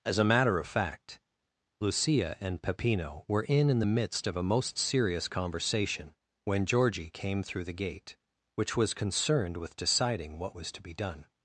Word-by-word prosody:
As - - 0
a 110 - +6
matter 115 +3 +6
of - - -3
fact, - - -4 0.6
Lucia 105 - +2
and 95 -3 -5
Peppino 90 -7 -2
were 105 +1 +1
in 145 +2 +4
in 120 -4 +4
the 105 -1 +2
midst 115 -2 -1
of 100 -5 -2
a 90 - -1
most 110 +8 +1
serious 100 -11 +2
conversation 90 +4 -2 0.3
when 100 -1 0
Georgie 110 -8 +2
came 100 +3 -4
through 95 -1 -6
the 90 - -7
gate, 90 0 -8 0.4
which - - -1
was - - +3
concerned 105 - +1
with 85 -1 -9
deciding 90 -4 +1
what 95 +3 -7
was 85 -1 -7
to - - -13
be 90 -3 -13
done. 85 -5 -7
100 Hz, 180 wpm, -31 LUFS, 85-115 Hz, 0.6 s, a